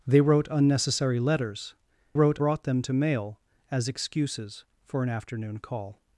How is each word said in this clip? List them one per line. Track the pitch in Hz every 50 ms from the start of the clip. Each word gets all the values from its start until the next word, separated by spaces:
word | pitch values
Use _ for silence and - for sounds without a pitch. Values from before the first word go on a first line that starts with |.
| _
They | 127 127 143
wrote | 143 151 151 147 151 -
unnecessary | 156 147 143 143 143 131 - 139 127 - 143 131 123 120
letters, | 120 143 156 147 123 107 101 - - - _ _ _ _ _ _ _ _
wrote | _ 147 151 147 147
brought | - 147 147 151 156 -
them | 139 127 127
to | 123 -
mail | 131 131 147 156 147 113 101 107 107 _ _ _ _ _ _ _
as | 135 131 117 131
excuses | 123 - - - - 156 147 131 - - 110 101 - - _ _ _ _ _
for | - - 135
an | 127 123
afternoon | 117 110 - - 127 113 110 107 107 107
call. | - - 123 113 101 98 104 _ _ _ _